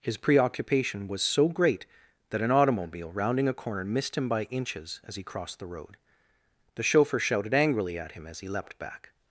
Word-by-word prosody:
His 115 -5 -4
preoccupation 130 -5 +2
was 100 0 -6
so 145 +9 +5
great 170 +1 +1 0.5
that 110 - -2
an 115 - 0
automobile, 95 - +2
rounding 120 +8 0
a 130 - +1
corner, 100 -6 -7
missed 130 +9 -3
him 135 -4 -1
by 115 -2 -1
inches 120 -11 -6
as 110 - -10
he 100 - -9
crossed - - -9
the 95 - -11
road. 90 -1 -13 0.8
The 115 - -6
chauffeur 150 +5 +5
shouted 110 +4 0
angrily 130 - +2
at 80 -2 -10
him 80 - -15
as 80 +1 -12
he 95 - -11
leapt 100 -1 -8
back. - - -12
110 Hz, 195 wpm, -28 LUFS, 95-135 Hz, 0.8 s, so